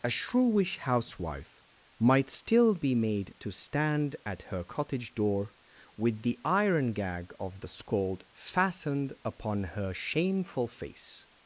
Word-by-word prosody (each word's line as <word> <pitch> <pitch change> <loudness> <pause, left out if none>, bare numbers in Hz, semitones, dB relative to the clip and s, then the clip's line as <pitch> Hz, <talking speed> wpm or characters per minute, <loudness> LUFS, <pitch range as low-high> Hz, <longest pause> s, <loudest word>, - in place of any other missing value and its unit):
A 120 - +1
shrewish 210 - +3
housewife 90 - -2 0.4
might 135 +3 +6
still 230 - +6
be 140 -9 0
made 110 -4 0
to 105 - -7
stand 150 +6 0
at 95 -4 -6
her 95 -3 -5
cottage 130 +2 -5
door 100 -1 0 0.4
with 110 0 0
the 120 0 0
iron 170 - +3
gag 90 -4 -5
of 95 0 -7
the - - -10
scold 95 -2 0
fastened 155 -7 0
upon 105 -2 -3
her 95 -2 -3
shameful 170 - 0
face. 115 - -7
120 Hz, 130 wpm, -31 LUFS, 100-155 Hz, 0.4 s, might